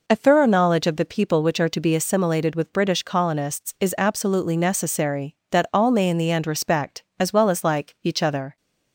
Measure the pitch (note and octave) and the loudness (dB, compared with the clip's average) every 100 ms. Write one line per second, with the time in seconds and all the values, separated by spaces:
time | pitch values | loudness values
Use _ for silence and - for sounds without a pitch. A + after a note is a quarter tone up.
0 | _ A3 C4+ D4+ C4+ F#3+ F3+ E3 F3 D#3 | _ 2 4 6 6 4 4 2 0 -2
1 | E3 - G3+ D#3+ D#3+ D#3+ E3 - E3 D#3+ | -4 -2 0 2 0 0 -2 0 0 0
2 | - F#3+ F3 D#3+ D#3+ E3 D#3+ - G3+ F3 | 0 -2 0 0 -2 -4 -4 -2 0 -2
3 | - F#3 F3 D3+ C#3+ - - - F#3+ - | -2 -2 0 -2 -4 -8 -12 -4 -4 0
4 | G3 - G3+ F#3+ E3+ E3 F3 F#3+ E3 - | -2 0 -2 -2 0 0 0 -2 -4 -2
5 | D3+ C#3+ C#3 _ _ F3 F3 G3 A#3+ A3+ | -2 -4 -8 _ _ -2 0 0 2 2
6 | F#3 E3+ E3 E3 D#3 D#3 - D#3+ - - | 2 0 0 -2 -2 -6 -2 -2 -2 -12
7 | _ _ F#3 G#3+ G#3+ F3 E3+ D3+ D3 _ | _ _ 0 2 2 0 -2 -2 -6 _
8 | F3 - D#3+ C#3+ C3+ _ _ _ _ | -6 -2 -2 -2 -8 _ _ _ _